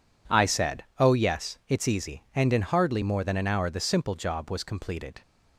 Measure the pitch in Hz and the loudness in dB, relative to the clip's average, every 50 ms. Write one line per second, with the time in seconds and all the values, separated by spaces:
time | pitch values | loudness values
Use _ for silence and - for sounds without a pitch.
0 | _ _ _ _ _ - 113 110 104 95 - - 90 73 69 - - _ _ - | _ _ _ _ _ 2 4 4 4 4 2 0 0 -2 -2 -8 -14 _ _ 4
1 | 135 131 127 123 110 95 80 76 - - - _ _ _ 139 - - 131 107 95 | 4 4 6 4 2 0 0 -2 -6 -12 -14 _ _ _ -4 -2 0 -2 -2 -2
2 | - - 69 - _ _ _ 135 135 127 120 117 101 - - 175 185 156 120 107 | -4 -8 -12 -14 _ _ _ 0 2 4 4 2 0 2 2 2 2 2 0 -2
3 | 101 101 101 98 92 98 95 95 95 98 104 101 90 87 76 - - - - 180 | 0 0 0 0 0 0 -2 0 0 0 0 0 0 -2 -2 -4 -2 0 0 0
4 | - 107 95 85 - 90 82 80 78 - 98 87 - - 107 95 - - 90 80 | 0 -2 -6 -4 -4 -4 -4 -4 -6 -6 -6 -8 -6 -6 -8 -8 -6 -6 -6 -6
5 | 78 71 - - _ _ _ _ _ _ _ | -8 -10 -14 -16 _ _ _ _ _ _ _